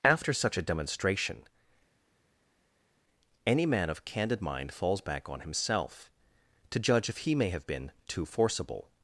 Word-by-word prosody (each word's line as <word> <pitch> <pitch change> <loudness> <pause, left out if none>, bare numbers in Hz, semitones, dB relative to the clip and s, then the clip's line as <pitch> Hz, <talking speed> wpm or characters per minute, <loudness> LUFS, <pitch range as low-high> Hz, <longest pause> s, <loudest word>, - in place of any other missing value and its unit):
After 150 +2 +7
such 120 -5 +2
a 90 - 0
demonstration, 85 +5 0 2.0
any 165 +2 +5
man 105 - +2
of 80 - -7
candid 110 +2 -1
mind 70 -5 -5
falls 95 +2 0
back 75 -5 -5
on - - -8
himself, - - -1 0.6
to - - 0
judge 115 -1 +4
if - - -7
he 155 - +1
may 125 -9 +3
have 85 -5 -6
been 65 +1 -6 0.2
too - - -3
forcible. 115 -1 0
100 Hz, 145 wpm, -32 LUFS, 80-120 Hz, 2.0 s, After